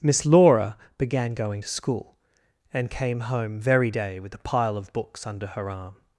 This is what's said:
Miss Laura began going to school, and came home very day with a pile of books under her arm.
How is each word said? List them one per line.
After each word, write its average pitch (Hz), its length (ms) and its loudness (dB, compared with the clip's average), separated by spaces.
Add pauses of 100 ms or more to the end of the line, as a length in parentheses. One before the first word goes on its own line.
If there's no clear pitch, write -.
Miss 147 220 2
Laura 147 520 6 (200)
began 120 380 -2
going 104 260 -4
to 101 80 -10
school, - 500 -6 (540)
and 123 200 -4
came 120 300 -4
home 113 380 -4
very 123 320 2
day 101 300 -6
with 95 160 -14
a - 40 -20
pile 113 380 -2
of 98 160 -10
books - 320 -8
under 104 220 -8
her 98 240 -8
arm. 95 240 -12 (240)